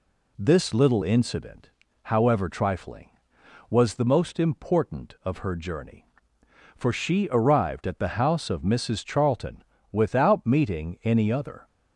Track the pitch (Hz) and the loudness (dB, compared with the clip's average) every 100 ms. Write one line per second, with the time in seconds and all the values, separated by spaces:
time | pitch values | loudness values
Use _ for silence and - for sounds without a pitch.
0 | _ _ _ - 104 180 - 113 139 117 | _ _ _ -4 4 4 4 2 4 4
1 | 92 117 117 - - - - _ _ _ | 2 2 2 -6 -10 -20 -20 _ _ _
2 | - 110 120 113 90 - 98 92 - 55 | -2 2 2 2 -2 -2 -2 -2 -10 -18
3 | - _ _ _ - - _ 113 120 - | -20 _ _ _ -20 -20 _ 2 2 0
4 | 120 147 175 - 165 - - 175 - 71 | 2 2 0 -2 -2 -2 0 0 0 -8
5 | 62 - 92 90 98 87 85 78 65 - | -14 -10 -8 -6 -6 -6 -6 -8 -10 -20
6 | _ _ _ _ _ _ - _ 127 - | _ _ _ _ _ _ -20 _ -4 -2
7 | - 185 202 123 117 147 85 69 95 87 | -2 0 2 2 4 2 0 -4 -8 -4
8 | 95 95 139 165 - 85 85 120 - 107 | -6 0 0 0 -4 -4 0 -2 -2 -6
9 | - 147 147 123 69 - _ _ _ 104 | -4 0 0 0 -8 -14 _ _ _ -2
10 | 107 123 165 214 - 147 123 80 80 87 | 0 2 2 2 2 2 0 -4 -6 -6
11 | 113 117 107 127 - - _ _ _ | 0 2 2 -2 -6 -14 _ _ _